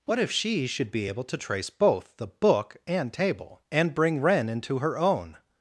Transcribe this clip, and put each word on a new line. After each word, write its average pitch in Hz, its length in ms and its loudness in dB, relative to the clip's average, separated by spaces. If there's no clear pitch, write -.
What 226 140 0
if 220 120 0
she 214 360 -2
should 117 240 -4
be 104 180 -2
able 104 160 -6
to - 140 -6
trace 98 340 -4
both 139 460 2
the 113 100 -8
book 110 500 2
and 170 260 -4
table! 143 480 -6
And 156 240 2
bring 160 260 2
Wren 143 280 2
into 117 300 -4
her 135 200 -2
own! 123 380 -2